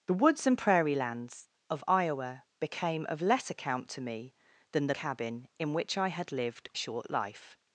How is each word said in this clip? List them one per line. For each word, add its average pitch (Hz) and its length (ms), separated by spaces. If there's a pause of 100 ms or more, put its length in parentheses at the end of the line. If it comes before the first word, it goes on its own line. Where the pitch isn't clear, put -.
"The 185 80
woods 285 320
and 254 100
prairie 165 380
lands" 120 520 (220)
of 156 180
Iowa 139 560 (160)
became 160 460
of 151 160
less 226 300
account 127 400
to 135 100
me 120 320 (380)
than 143 160
the 139 80
cabin 123 580 (100)
in 151 140
which - 240
I 190 120
had 175 240
lived 123 400
short - 380
life. 107 480 (160)